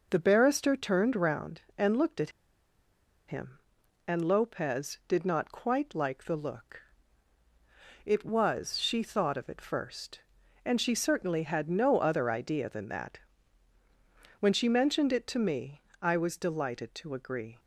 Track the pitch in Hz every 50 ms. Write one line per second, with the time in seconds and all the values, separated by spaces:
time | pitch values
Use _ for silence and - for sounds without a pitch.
0 | _ _ - 170 - 196 202 220 247 285 285 - - 277 277 269 - - 196 180
1 | 208 247 254 202 170 160 147 - - 156 165 - _ _ _ - 208 202 220 247
2 | 320 330 _ - 151 - - _ _ _ _ _ _ _ _ _ _ _ _ _
3 | _ _ _ _ _ _ 143 135 - 131 127 - _ _ _ _ _ _ _ _
4 | _ - 175 170 165 165 196 208 233 226 - - 165 139 123 131 147 - - -
5 | _ _ 180 175 170 190 170 156 - - - - - 240 247 277 294 - - 160
6 | 147 135 135 - - - 170 151 147 143 120 117 _ _ - - - _ _ _
7 | _ _ _ _ _ _ _ _ _ _ _ _ _ _ _ - - - - -
8 | - - 208 208 - - 220 226 214 175 131 - - - - - - - - 233
9 | 220 - - 220 180 147 143 131 - - - - - - 165 127 - 123 - -
10 | - - - - _ _ _ _ _ _ _ _ _ 254 247 233 - 247 240 -
11 | - - 302 - - 185 170 160 160 151 170 156 151 156 175 196 240 277 262 175
12 | - 156 156 165 123 120 113 117 - - 156 147 117 107 - 107 98 110 - 82
13 | 58 - - - - _ _ _ _ _ _ _ _ _ _ _ _ _ _ _
14 | _ _ _ - - - - _ - 202 196 - 240 233 233 247 262 294 - -
15 | 294 262 262 233 - - - 247 220 190 147 123 113 135 143 - _ _ - _
16 | - 170 170 170 165 175 - - - 175 160 156 143 127 120 - 120 - _ -
17 | - 160 135 131 - - 127 123 110 113 117 117 _